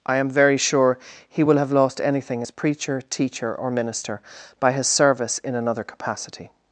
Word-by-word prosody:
I 130 0 +1
am 135 0 0
very 140 0 +5
sure 130 -2 +3 0.3
he 160 - 0
will 150 -1 +5
have 140 -1 -1
lost 135 -1 +3
anything 130 -4 -2
as 120 - -7
preacher, 145 -3 -3
teacher, 130 -3 -4
or 130 - -5
minister 115 -3 -4 0.4
by 130 -1 +4
his 135 -1 0
service 125 -5 +3
in 130 -2 -6
another 115 -2 -3
capacity. - - -9
130 Hz, 180 wpm, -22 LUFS, 120-140 Hz, 0.4 s, very